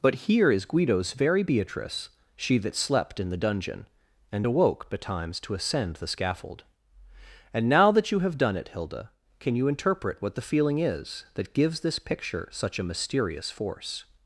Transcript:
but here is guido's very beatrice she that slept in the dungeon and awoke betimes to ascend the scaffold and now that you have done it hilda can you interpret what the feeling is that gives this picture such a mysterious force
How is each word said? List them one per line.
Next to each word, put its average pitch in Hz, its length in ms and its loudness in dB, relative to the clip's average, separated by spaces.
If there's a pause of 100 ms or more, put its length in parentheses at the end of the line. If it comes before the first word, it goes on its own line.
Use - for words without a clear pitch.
but 135 140 4
here 208 360 4
is 95 140 2
guido's 123 480 2
very 175 300 2
beatrice - 680 -2 (280)
she - 220 2
that 98 180 -2
slept - 420 0
in 90 120 -2
the 90 60 -2
dungeon 95 520 -2 (420)
and 104 160 0
awoke 123 460 2
betimes 87 500 -6
to - 140 -6
ascend 92 420 -2
the 80 100 -8
scaffold - 580 -6 (880)
and 113 160 2
now 185 220 8
that 214 200 2
you 202 80 2
have 175 180 0
done 113 200 2
it - 120 -6
hilda 82 420 -8 (280)
can 123 160 0
you 131 140 2
interpret 147 520 -2
what 101 140 -4
the 123 60 -4
feeling 147 380 0
is 104 460 -4 (100)
that - 200 -6
gives 160 260 2
this 160 180 -2
picture - 520 -6
such - 280 -6
a 95 80 -4
mysterious 85 640 -4
force - 540 -8 (220)